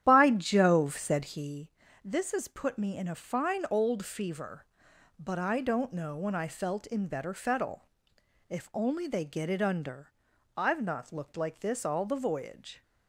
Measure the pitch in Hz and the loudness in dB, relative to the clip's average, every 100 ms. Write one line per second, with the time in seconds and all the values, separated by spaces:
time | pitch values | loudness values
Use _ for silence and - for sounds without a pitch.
0 | - 269 285 220 165 202 185 170 147 - | 10 10 10 6 4 6 8 8 4 -4
1 | - 147 139 156 143 143 151 _ - - | -2 -2 -2 -10 -10 -10 -14 _ -20 -18
2 | 196 277 381 403 - - 269 - 202 185 | -4 -4 -2 -4 -6 -6 -4 -2 -4 -4
3 | 180 160 - 247 320 392 339 208 226 233 | -6 -6 -4 -2 0 -2 0 2 2 0
4 | 185 - 190 151 117 98 _ _ - - | -6 -6 -6 -6 -10 -12 _ _ -20 -20
5 | - - 165 180 180 247 254 226 269 175 | -20 -12 -6 -2 0 0 0 0 0 -4
6 | 160 147 202 185 160 - 185 202 - 220 | -6 -4 -2 -2 -4 -4 -4 -4 -4 -4
7 | 190 165 170 202 - 247 - - _ _ | -2 -4 -6 -4 -2 -2 -2 -6 _ _
8 | _ _ _ _ _ 175 - 214 233 320 | _ _ _ _ _ -8 -6 -2 0 0
9 | 339 214 151 160 160 190 202 180 139 131 | -2 -2 -2 -4 -2 0 0 0 -4 -10
10 | 147 _ _ _ _ - 202 320 196 139 | -18 _ _ _ _ -2 0 0 -2 -4
11 | - 156 147 - 160 - 202 247 160 156 | -6 -8 -8 -4 -4 -2 -4 -2 -2 -2
12 | 202 277 254 151 - - - - _ _ | -2 -2 0 -2 -6 -14 -18 -20 _ _